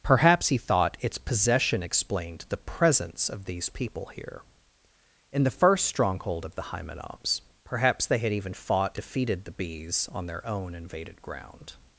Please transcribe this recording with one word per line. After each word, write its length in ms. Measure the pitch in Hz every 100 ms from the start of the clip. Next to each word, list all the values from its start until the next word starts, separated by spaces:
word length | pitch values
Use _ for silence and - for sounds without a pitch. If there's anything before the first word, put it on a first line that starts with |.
Perhaps, 440 | - 131 160 175 -
he 100 | 131
thought, 400 | - 92 85 -
its 180 | - -
possession 680 | - 110 104 127 - 107
explained 640 | 87 - - 95 85 85 -
the 80 | -
presence 720 | - - 165 147 85 - -
of 160 | 104
these 240 | 95 87 -
people 380 | - 120 - 98
here 340 | - - - - _ _ _ _ _ _ _ _
in 120 | 147
the 80 | 131
first 340 | - 180 196
stronghold 580 | - - 104 92 104 85
of 120 | 87
the 80 | -
Hymenops; 800 | - 87 80 80 - - - - - _
perhaps 420 | - 120 127 -
they 120 | - 123
had 160 | 110
even 200 | 104 92
fought 440 | 92 - 95 95 -
defeated 480 | - 135 120 90
the 60 | 98
Bees 580 | - 87 80 80 - -
on 160 | 98 87
their 180 | 85 117
own 280 | 101 92
invaded 460 | 85 85 80 82 -
ground. 540 | - 71 - - - - -